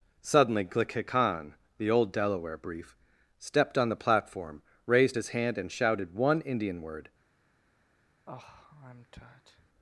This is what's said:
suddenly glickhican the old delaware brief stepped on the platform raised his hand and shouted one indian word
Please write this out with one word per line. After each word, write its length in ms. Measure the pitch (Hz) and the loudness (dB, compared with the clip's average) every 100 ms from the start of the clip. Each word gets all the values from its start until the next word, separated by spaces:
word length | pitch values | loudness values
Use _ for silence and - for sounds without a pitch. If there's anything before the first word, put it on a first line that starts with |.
| _ _ | _ _
suddenly 440 | - 151 120 107 | 2 4 4 2
glickhican 880 | 90 117 110 117 - 127 117 85 76 - _ _ | 0 -2 -2 -4 -2 2 2 0 -10 -18 _ _
the 120 | 107 | 2
old 220 | 117 107 | 2 2
delaware 460 | 107 104 95 82 78 | 0 0 -2 -4 -8
brief 380 | 95 82 - _ _ _ _ _ | -10 -10 -12 _ _ _ _ _
stepped 380 | - 147 135 139 | -2 0 2 2
on 120 | 120 | 0
the 60 | |
platform 680 | 101 - 107 - 98 82 76 _ _ | 0 2 2 2 -10 -10 -14 _ _
raised 320 | - 123 131 | 2 4 4
his 140 | 117 - | 2 -4
hand 280 | 120 120 104 | -4 -4 -4
and 140 | 92 | -8
shouted 440 | - 117 104 90 | -2 0 0 -4
one 260 | 92 135 156 | -2 0 0
indian 400 | 143 123 104 87 | -2 -4 -4 -6
word 280 | 80 78 71 _ _ _ _ _ _ _ _ _ _ _ - 131 - - - 151 131 123 117 - 123 123 _ _ _ _ | -10 -12 -16 _ _ _ _ _ _ _ _ _ _ _ -20 -20 -20 -20 -20 -20 -20 -20 -20 -20 -20 -20 _ _ _ _